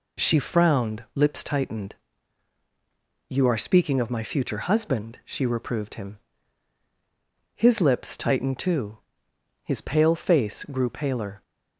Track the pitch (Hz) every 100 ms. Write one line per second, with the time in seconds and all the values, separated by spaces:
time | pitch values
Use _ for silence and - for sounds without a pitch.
0 | _ - - 151 - 170 170 139 113 107
1 | - 139 147 - - 143 135 110 98 -
2 | _ _ _ _ _ _ _ _ _ _
3 | _ _ _ 127 127 113 - 180 160 135
4 | 113 117 107 139 123 107 - 220 - 117
5 | 113 - - - 127 117 - 117 104 -
6 | 98 101 _ _ _ _ _ _ _ _
7 | _ _ _ _ _ _ 240 226 156 127
8 | - - - 135 135 131 185 165 104 110
9 | _ _ _ _ _ _ - 135 - 156
10 | 156 165 - 160 107 - - 131 123 -
11 | 143 127 101 101 _ _ _